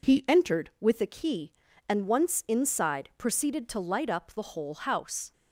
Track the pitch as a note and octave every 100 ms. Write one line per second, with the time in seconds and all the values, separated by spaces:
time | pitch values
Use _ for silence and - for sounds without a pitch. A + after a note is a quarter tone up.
0 | - C#4 - E4+ F4 E3 - _ G#3+ A3+
1 | G#3 - D#4+ G3+ D3 _ _ _ - G#3
2 | G3 A#3+ F4 - - A3+ C#4 - E3 C#3+
3 | - _ A#3 - D4 D4+ A#3 A3 F3 G3+
4 | D#4+ F3 - - G#3 E3 C#3+ D3+ C4+ G3+
5 | - - - _ _